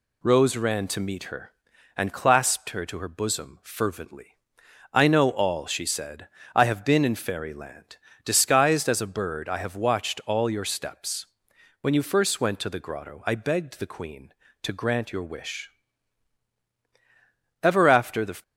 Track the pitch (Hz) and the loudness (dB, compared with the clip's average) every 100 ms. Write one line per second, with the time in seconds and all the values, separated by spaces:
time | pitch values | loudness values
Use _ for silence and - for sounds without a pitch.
0 | _ _ 123 127 135 120 113 107 98 - | _ _ 4 6 6 2 0 0 -2 -4
1 | 98 95 - 71 - _ _ _ _ - | -6 -6 -10 -14 -14 _ _ _ _ -6
2 | 98 - 135 127 123 - - 98 87 85 | -6 2 4 6 4 -4 -6 -8 -8 -8
3 | 90 80 107 - 71 67 - - 107 90 | -12 -6 -4 -4 -8 -18 -18 -4 -4 -4
4 | 80 69 - _ _ _ _ - - 127 | -16 -16 -20 _ _ _ _ -20 -2 4
5 | 147 156 135 104 98 85 69 - 82 - | 6 6 4 2 0 0 -6 -6 -4 -6
6 | 73 76 - _ - 117 120 107 117 151 | -8 -14 -20 _ -2 2 2 2 2 4
7 | 139 110 - 87 78 71 69 67 _ - | 4 0 -4 -6 -8 -10 -14 -18 _ -20
8 | _ _ - - - 135 143 156 - 113 | _ _ -2 0 4 4 4 2 0 -2
9 | 101 101 95 78 78 90 98 95 117 113 | -2 -4 -4 -4 -6 -6 -6 -2 0 0
10 | - - - 107 117 107 95 - 73 - | -2 -8 -2 0 0 -2 -6 -6 -8 -10
11 | - - - _ _ _ _ _ 139 147 | -10 -10 -12 _ _ _ _ _ 0 0
12 | 139 196 196 - 113 101 104 90 80 73 | 2 0 0 0 -2 -2 -6 -8 -8 -12
13 | 73 76 - 113 123 170 151 - 95 - | -12 -8 -4 -4 -2 -4 -4 -12 -12 -10
14 | 82 69 71 _ _ _ - 98 117 120 | -12 -12 -20 _ _ _ -10 -4 -2 -2
15 | 113 98 85 78 - - - _ _ _ | -2 -8 -8 -10 -10 -12 -14 _ _ _
16 | _ _ _ _ _ _ _ _ _ _ | _ _ _ _ _ _ _ _ _ _
17 | _ _ _ _ _ _ 170 185 165 123 | _ _ _ _ _ _ 2 6 8 6
18 | 117 113 104 90 _ | 4 -4 -4 -6 _